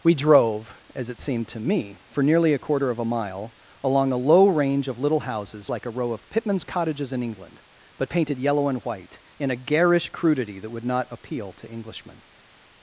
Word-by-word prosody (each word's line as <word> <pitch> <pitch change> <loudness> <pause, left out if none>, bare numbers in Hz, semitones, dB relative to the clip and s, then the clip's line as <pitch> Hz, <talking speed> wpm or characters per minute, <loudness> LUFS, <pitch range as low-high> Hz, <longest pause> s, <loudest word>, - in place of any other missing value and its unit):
We 170 0 +6
drove, 120 -7 +4 0.2
as 125 -2 -6
it 120 - -12
seemed 115 -6 -3
to 115 - -8
me, 100 -3 -2
for 140 - -1
nearly 160 +1 +5
a - - -4
quarter 140 -2 0
of 120 - -3
a 120 - -3
mile, 110 -2 -4 0.3
along 135 0 +3
a 125 - 0
low 160 +10 +7
range 140 -6 +2
of 130 -3 -5
little 145 +4 +1
houses 105 -1 -7
like - - -5
a - - -4
row 120 0 -3
of 110 - -12
pitmen's 205 -4 -1
cottages 155 -6 -3
in 125 -2 -3
England, 105 -6 -10 0.4
but - - -3
painted 155 -5 0
yellow 145 +2 +1
and 130 -3 -2
white 100 -7 -8 0.2
in 140 -2 -1
a 130 - 0
garish 165 +7 +3
crudity 130 - 0
that 110 - -10
would 115 +1 -9
not 125 0 -1
appeal - - -9
to - - -17
Englishmen. 115 -1 -13
130 Hz, 205 wpm, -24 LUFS, 115-150 Hz, 0.4 s, low